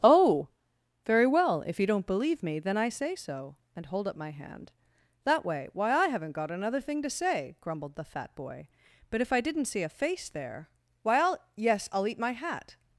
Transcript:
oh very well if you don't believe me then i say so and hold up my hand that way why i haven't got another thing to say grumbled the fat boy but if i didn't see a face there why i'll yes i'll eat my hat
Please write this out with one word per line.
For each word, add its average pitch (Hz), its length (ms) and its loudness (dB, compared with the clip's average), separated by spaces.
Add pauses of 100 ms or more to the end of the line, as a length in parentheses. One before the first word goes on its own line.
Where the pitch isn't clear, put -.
oh 226 460 8 (560)
very 226 220 6
well 269 340 4
if - 180 -6
you 196 80 4
don't 202 200 0
believe 262 360 0
me 156 160 -4
then 190 180 -2
i 226 120 0
say 294 260 -4
so 139 420 -10 (180)
and 170 100 -10
hold 196 220 -4
up - 80 -6
my 156 160 -8
hand - 400 -16 (520)
that 302 220 2
way 147 280 -4
why 214 200 0
i 349 140 4
haven't 165 240 -4
got 156 180 -4
another 208 320 -2
thing 294 220 -4
to 285 60 -4
say 247 520 -2
grumbled 151 340 -6
the 160 80 -8
fat - 320 -10
boy 135 320 -12 (420)
but 226 100 -4
if 247 120 -2
i 247 80 2
didn't 294 260 -2
see 202 160 -4
a 156 80 -4
face - 400 -4
there 135 400 -10 (320)
why 233 180 2
i'll 349 180 2 (180)
yes 214 360 0
i'll 196 160 0
eat 233 100 -4
my 240 140 -2
hat - 440 -10 (240)